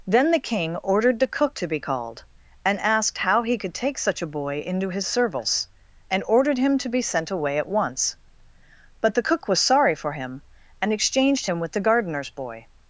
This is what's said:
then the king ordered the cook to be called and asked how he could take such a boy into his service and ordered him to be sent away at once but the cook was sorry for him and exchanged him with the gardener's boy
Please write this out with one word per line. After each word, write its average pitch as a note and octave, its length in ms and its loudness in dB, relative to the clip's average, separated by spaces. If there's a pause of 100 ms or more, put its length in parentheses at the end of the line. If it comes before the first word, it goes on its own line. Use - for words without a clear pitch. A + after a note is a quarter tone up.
then B3+ 240 4
the E4 80 4
king E3+ 380 -4
ordered A3 420 2
the C4 80 2
cook C#4+ 280 -2
to F3 120 -4
be D3+ 100 -2
called A#2+ 460 -6 (400)
and G3 160 0
asked A3 380 0
how G3+ 240 2
he A#3 160 0
could F3+ 160 -6
take C4 240 -2
such - 240 -2
a F3 40 -2
boy C#3+ 360 -4
into F#3 260 -2
his F#3+ 180 -4
service E3+ 640 -2 (420)
and F#3+ 160 0
ordered C4 320 4
him C#4 200 4
to B3+ 100 -4
be A#3+ 140 0
sent E3 280 -2
away D3 280 -2
at D3+ 100 -2
once F#3 480 -2 (880)
but A3 120 2
the A#3+ 80 2
cook - 280 -2
was G3 120 2
sorry C4 360 4
for D3+ 160 -4
him C3 300 -8 (380)
and G#3 120 0
exchanged C4 560 2
him E3+ 160 -2
with E3 100 -4
the G#3 80 -2
gardener's F#3+ 500 0
boy A#2 360 -10 (240)